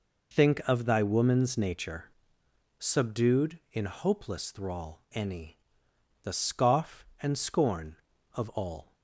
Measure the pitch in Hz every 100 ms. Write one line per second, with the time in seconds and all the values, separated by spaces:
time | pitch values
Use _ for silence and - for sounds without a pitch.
0 | _ _ _ - 147 143 - 123 117 110
1 | 104 110 123 127 127 120 98 87 - 82
2 | - _ _ _ _ _ _ _ - 151
3 | 117 110 120 127 156 170 _ 117 98 -
4 | 180 202 - 90 - - 95 90 80 80
5 | _ 113 101 87 78 _ _ _ _ _
6 | _ _ - - - - 123 143 160 -
7 | - _ 143 143 - - 139 87 78 78
8 | _ _ _ - 110 - 90 82 - _